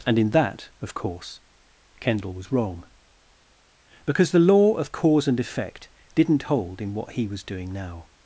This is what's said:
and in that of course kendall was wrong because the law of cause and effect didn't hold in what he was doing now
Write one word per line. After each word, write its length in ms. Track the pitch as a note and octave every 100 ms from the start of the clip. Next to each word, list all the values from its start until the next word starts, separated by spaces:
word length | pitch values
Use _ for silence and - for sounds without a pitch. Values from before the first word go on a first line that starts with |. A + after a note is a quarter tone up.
and 120 | - A2+
in 140 | G#2+
that 380 | C3 A2 - - _
of 120 | -
course 480 | - G2+ F2 - - _ _ _ _ _ _
kendall 340 | - A2 F#2+
was 180 | F#2 F#2
wrong 340 | C3 G#2+ F2 - _ _ _ _ _ _ _ _ _ _ -
because 260 | - C#3+ F3
the 80 | F3
law 340 | E3+ G3+ G#3
of 180 | A3 -
cause 360 | - D#3+ D#3 C#3
and 120 | B2
effect 500 | B2 - F#2 - - _ _
didn't 280 | - D#3+ D3
hold 380 | - C#3+ F2+ F#2
in 120 | G#2
what 180 | G#2 -
he 160 | - G#2+
was 160 | G2+
doing 280 | - F#2+ F2+
now 360 | G2 F#2 E2+ - _